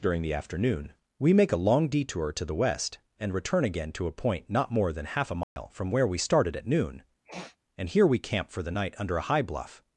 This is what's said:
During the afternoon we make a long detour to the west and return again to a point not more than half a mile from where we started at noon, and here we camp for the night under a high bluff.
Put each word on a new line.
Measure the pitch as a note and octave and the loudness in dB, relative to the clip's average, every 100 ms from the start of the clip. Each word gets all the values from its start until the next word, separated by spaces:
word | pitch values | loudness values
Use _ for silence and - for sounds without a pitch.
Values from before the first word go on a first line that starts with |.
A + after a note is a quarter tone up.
During | G2 E2+ | 0 0
the | D#2+ | -2
afternoon | D2 - D#2+ B2 E2+ D2 _ _ _ | -4 -4 -2 0 0 -6 _ _ _
we | C#3 | 4
make | G3 G3+ | 6 4
a | E2+ | 2
long | F#2+ C3 D#3+ | 4 4 4
detour | D3 C#3 F2+ D2+ | 0 -2 -4 -4
to | - | -4
the | D#2+ | -4
west | D#2+ B2 C#2 - - _ _ | 0 0 0 -6 -10 _ _
and | G#2 | -4
return | F#2 - F#3 | -2 0 0
again | B2 E2+ D#2 | 0 -2 -6
to | - F2 | -4 -6
a | |
point | - B2 F2+ - | -2 -2 -2 0
not | G#2+ - | -2 0
more | A#2 F#2 | 2 2
than | D#2 | 0
half | D2 C#3+ C#3 | -4 -4 -2
a | |
mile | F2 F2 - - | -4 -6 -10 -14
from | - F#2 | -6 -2
where | B2 A#2+ | 2 2
we | F2+ | 0
started | - D#3+ F2+ | 2 2 2
at | D2 | -2
noon, | - D#3+ E2+ B1+ _ _ _ - - _ _ - | 0 0 0 -6 _ _ _ -16 -16 _ _ -8
and | F#2 | 0
here | G3+ F#3+ | 4 4
we | A#2+ | 4
camp | - G2+ - | 0 -4 -2
for | - | -6
the | E2 | -4
night | F#2 G2 - | -2 -4 -4
under | F#2+ E2+ | -2 -2
a | |
high | - D3 | 0 -2
bluff. | F#2+ C#2+ - - _ | 0 -6 -8 -18 _